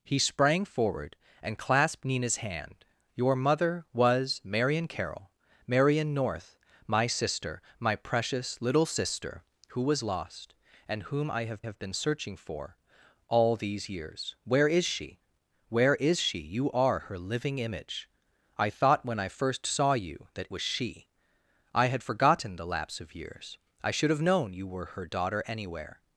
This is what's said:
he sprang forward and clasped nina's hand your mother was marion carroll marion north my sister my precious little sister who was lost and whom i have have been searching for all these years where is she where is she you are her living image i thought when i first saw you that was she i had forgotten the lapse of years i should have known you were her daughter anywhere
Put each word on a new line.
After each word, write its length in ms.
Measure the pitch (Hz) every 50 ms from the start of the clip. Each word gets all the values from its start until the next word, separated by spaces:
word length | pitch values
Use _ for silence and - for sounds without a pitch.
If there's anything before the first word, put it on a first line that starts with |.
| _
he 160 | - 143 139
sprang 460 | - - - - 139 143 160 185 208
forward 500 | - - - 117 104 82 73 73 73 - _ _ _ _ _
and 160 | - 98 110
clasped 480 | - - - 127 135 151 165 - _ -
nina's 320 | 131 131 127 123 120 -
hand 480 | - - 104 87 78 - - - _ _ _ _ _ _ _ _
your 200 | - 123 131 135
mother 500 | 131 131 139 151 156 175 170 175 175 165 _ -
was 480 | 117 120 120 123 131 131 135 - - -
marion 440 | 95 101 110 120 135 151 165 170
carroll 440 | 156 - - 95 76 - - 98 _ _ _ _ _ _ _ _
marion 460 | - 123 127 135 147 147 156 156 151 147
north 440 | 139 131 117 - 85 - - _ _ _ _ _ - _
my 200 | - 107 107 120
sister 540 | 120 - - 113 104 - - - 82 85 92 _ - - _
my 160 | 117 113 107
precious 640 | - _ - - 120 113 - - 123 123 - - -
little 240 | 117 123 131 156 160
sister 580 | - - - 95 - - - - - - - _ _ _ _ - _
who 120 | - 123
was 220 | 127 143 151 139 117
lost 500 | 104 95 87 78 - - - - _ - _ _ _ - - _
and 160 | - 107 107 90
whom 260 | - 143 143 147 156
i 160 | - 117 117
have 180 | 110 113 101
have 180 | - 113 98 _
been 140 | - 98
searching 440 | 92 - - 151 151 - - 104 95
for 400 | - - - 80 73 67 - - _ _ _ _ _ - - _ _ _ _
all 280 | - 117 117 113 117
these 320 | 107 110 101 101 101 - -
years 460 | 98 85 76 - 87 - - - - _ _
where 240 | - 123 139 147 151
is 160 | 165 175 175
she 360 | - - - - - - _ _ _ _ _ _ _ _ _ _ _
where 280 | 113 117 123 139 143
is 240 | - 131 151 175 -
she 180 | - - - 85
you 320 | 76 78 90 120 139 143
are 280 | - 123 131 131 107 -
her 180 | - - 98 90
living 400 | 90 95 117 123 - 143 135 135
image 500 | 117 113 101 78 - - - - - _ _ _ _ _ _ _ _ _ _
i 140 | - 104 107
thought 340 | - - 143 135 147 - -
when 140 | 123 117 104
i 100 | 98 95
first 380 | - - 135 131 123 - -
saw 260 | - - - 143 139
you 360 | 139 123 92 82 - - - _ _
that 120 | - 92 -
was 100 | 98 90
she 460 | - - - - 131 104 78 - _ _ _ _ _ _ _ _ _ _ _ _ _ _ -
i 140 | 113 123
had 160 | 123 131 127 -
forgotten 520 | - 113 104 135 143 165 - - 107 90
the 120 | 85 85
lapse 320 | 87 87 80 76 - - -
of 160 | - 80 -
years 420 | 82 78 - - - - - - _ _ _ _ _ -
i 80 | -
should 180 | - - - 151
have 120 | 156 143
known 320 | 156 175 190 185 135 98 90
you 140 | 90 95
were 180 | 95 92 92 85
her 220 | - - - 90
daughter 360 | - - 92 90 95 101 104 107
anywhere 540 | - 113 110 104 90 82 80 76 - - _ _ _ _